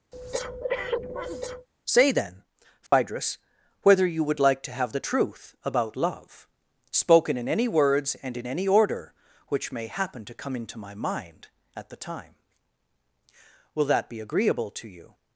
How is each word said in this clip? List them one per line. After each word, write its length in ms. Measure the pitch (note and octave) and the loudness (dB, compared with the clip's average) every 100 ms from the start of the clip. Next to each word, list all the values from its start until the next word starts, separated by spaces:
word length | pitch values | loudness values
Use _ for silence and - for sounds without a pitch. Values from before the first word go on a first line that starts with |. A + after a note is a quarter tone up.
| _ B4 B4 B4+ B4+ - C5 - - - - - - C4 - - _ _ - | _ -16 -10 -8 -8 -8 -6 -6 -4 -4 -4 -8 -8 -8 -10 -12 _ _ 0
Say 240 | A#3+ C#4+ | 4 4
then, 320 | D#3 F#2+ F#2 _ _ _ _ | 2 -2 -12 _ _ _ _
Phaedrus, 560 | - C3+ A2+ A2+ - - _ _ _ _ | 4 4 4 -4 -6 -8 _ _ _ _
whether 260 | G3 F#3+ F#3 | 6 6 4
you 160 | D#3+ | 0
would 160 | D3+ D3+ | 0 4
like 240 | C#3 C3+ | 4 4
to 80 | - | -4
have 200 | A#2+ B2 | -4 -2
the 80 | C3 | -2
truth 560 | - C4 A#2 - - _ | -2 0 0 -4 -20 _
about 340 | C#3 B2 A2+ C3+ | -2 0 -2 -2
love, 500 | E3+ A#2 - - - _ _ _ _ | -2 -2 -16 -20 -20 _ _ _ _
spoken 460 | - - E3+ D#3+ B2+ | -4 6 6 6 -4
in 120 | A#2+ | -2
any 200 | F3 B3 | 0 2
words 480 | E3 C#3+ C#3 C#3+ - | 2 4 2 -2 -8
and 160 | C3 B2 | -8 -8
in 100 | A#2+ | -6
any 220 | C#3+ G3 | -4 4
order 460 | G3+ G3 G#2 - _ _ _ _ | 4 4 -2 -8 _ _ _ _
which 240 | C#3 - | -4 -4
may 160 | B2 A2+ | -8 -8
happen 360 | - F#3+ B2 G#2+ | -4 -6 -6 -14
to 80 | |
come 200 | A#2+ C#3 | -10 -6
into 240 | B2+ A2+ A#2 | -6 -8 -12
my 160 | G2+ | -12
mind 540 | G2+ D3 F#3 F2 E2 - _ _ | -8 -6 -6 -10 -20 -20 _ _
at 160 | - - | -14 -14
the 60 | - | -14
time. 400 | - D#3+ D#2+ _ _ _ _ _ _ _ _ _ _ _ - _ _ | -10 -10 -12 _ _ _ _ _ _ _ _ _ _ _ -20 _ _
Will 120 | - C#3+ | -2 2
that 220 | B2+ - | 2 0
be 120 | A2+ | -10
agreeable 500 | A2 E3+ A3+ B2 G#2+ | -2 0 2 0 -4
to 180 | - A2 | -8 -14
you? 280 | F2+ F#2 _ _ | -16 -20 _ _